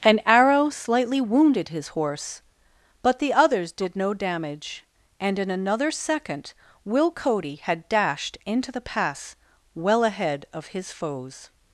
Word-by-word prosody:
An 220 0 +7
arrow 275 +6 +7
slightly 250 +1 0
wounded 260 - +4
his 155 -2 -8
horse, 150 -2 -5 0.6
but 255 +1 +3
the 290 -4 0
others 245 - +4
did 185 +1 -6
no 195 +2 -1
damage, 165 -7 -6 0.4
and 195 0 -1
in 195 -1 -2
another 205 +11 -1
second 300 - -4 0.3
Will 275 +11 +2
Cody 205 - -3
had 165 +1 -4
dashed 200 -10 0
into 255 +6 -2
the 250 - -6
pass 190 - -4 0.4
well 210 +8 +2
ahead 185 -10 -2
of 160 -1 -11
his 190 -1 -9
foes. 135 -5 -10
200 Hz, 145 wpm, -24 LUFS, 165-250 Hz, 0.6 s, An